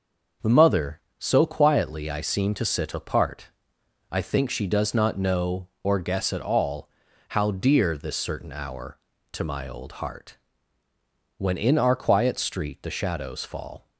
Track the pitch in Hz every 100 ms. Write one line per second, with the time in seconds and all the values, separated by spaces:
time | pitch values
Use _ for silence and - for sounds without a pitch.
0 | _ _ _ _ 110 123 160 95 71 71
1 | _ _ - 135 156 - 147 139 82 76
2 | 76 76 - - 101 104 95 - 78 76
3 | - 120 85 - - _ _ _ _ _
4 | _ 95 - - 135 - 98 104 107 117
5 | 107 95 95 92 90 92 92 _ 98 101
6 | 90 95 - 92 - 113 78 73 - _
7 | _ _ _ 107 104 95 127 143 90 76
8 | 78 - - 76 71 71 69 65 65 -
9 | _ _ _ - 80 69 67 64 65 -
10 | 65 - - - _ _ _ _ _ _
11 | _ _ _ _ 95 92 113 151 123 131
12 | - 101 123 - - 92 76 - 82 -
13 | 92 82 67 64 - - - - _